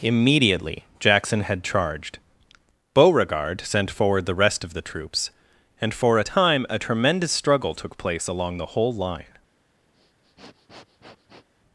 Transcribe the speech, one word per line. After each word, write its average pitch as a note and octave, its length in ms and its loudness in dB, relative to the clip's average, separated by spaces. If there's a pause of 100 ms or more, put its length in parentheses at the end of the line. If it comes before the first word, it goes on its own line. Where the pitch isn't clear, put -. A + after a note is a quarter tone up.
Immediately A#2 840 2 (120)
Jackson G#2 420 2
had F#2+ 220 -4
charged, D#2 540 -4 (800)
Beauregard F#2+ 640 4
sent G2 300 -2
forward G2 340 0
the F#2 100 -2
rest G2+ 280 2
of E2 100 -12
the E2 80 -8
troops, - 480 -8 (500)
and A2+ 140 -2
for A#2 240 2
a G#2 60 2
time D#3 480 2
a G#2+ 100 -4
tremendous C#3+ 540 0
struggle B2+ 420 0
took - 240 -12
place F2 300 -4
along F2+ 320 -4
the - 140 -8
whole A#2+ 200 -2
line. F#2 440 -8 (2250)